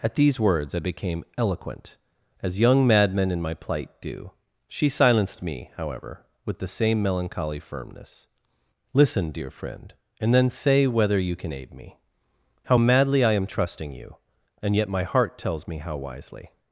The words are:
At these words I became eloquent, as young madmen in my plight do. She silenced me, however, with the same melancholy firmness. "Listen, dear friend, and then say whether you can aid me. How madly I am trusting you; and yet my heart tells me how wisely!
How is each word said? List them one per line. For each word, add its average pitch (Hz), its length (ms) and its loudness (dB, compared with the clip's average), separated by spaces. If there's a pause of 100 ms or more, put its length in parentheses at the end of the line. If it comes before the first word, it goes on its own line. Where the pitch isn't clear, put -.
At 113 120 -4
these 147 240 2
words 85 340 2
I 87 60 0
became 85 440 -4 (140)
eloquent, - 600 -4 (440)
as 92 180 -4
young 131 280 6
madmen 101 440 4
in 87 100 -2
my 82 120 -4
plight 78 360 -6 (120)
do. 60 300 -10 (360)
She - 200 -2
silenced 120 540 2
me, 71 340 -8
however, 64 500 -8 (200)
with 101 140 -6
the 95 80 -6
same 110 340 0
melancholy 90 580 -2
firmness. - 680 -14 (680)
"Listen, 113 380 4
dear 73 200 -8
friend, 50 420 -12 (280)
and 113 120 2
then 127 160 4
say 139 380 2
whether 107 320 2
you 90 160 0
can 82 160 -8
aid 67 220 -10
me. 67 240 -18 (680)
How 127 120 4
madly 131 480 4
I 113 80 4
am 95 160 0
trusting 82 440 -4
you; 58 260 -16 (440)
and 101 140 0
yet 104 120 0
my 95 140 -2
heart 101 340 0
tells 82 300 -4
me 82 120 -6
how 78 180 -6
wisely! 65 560 -12 (200)